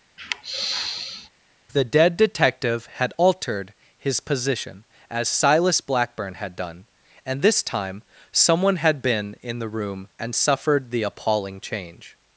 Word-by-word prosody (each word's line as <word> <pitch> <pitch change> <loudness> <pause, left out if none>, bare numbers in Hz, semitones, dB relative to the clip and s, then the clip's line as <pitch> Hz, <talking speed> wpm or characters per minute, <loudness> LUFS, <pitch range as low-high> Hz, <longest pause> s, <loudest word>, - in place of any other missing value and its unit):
The 140 -2 +3
dead 160 +8 +4
detective 120 - +2
had 125 -1 -2
altered 165 - +1 0.2
his 135 -3 -1
position 125 -7 -3 0.2
as 115 0 -1
Silas 160 +5 +4
Blackburn 120 -7 -2
had 90 -1 -9
done, 90 +2 -9 0.4
and 130 +2 -4
this 210 +1 +5
time 95 +1 -5 0.3
someone 185 +4 +5
had 155 -4 +2
been 105 -5 -1
in 120 -1 -6
the 115 -1 -5
room 100 -3 -7
and 115 +1 -6
suffered 140 -2 +2
the 120 -2 -1
appalling 100 -2 -2
change. 90 -6 -10
120 Hz, 125 wpm, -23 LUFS, 105-145 Hz, 0.4 s, this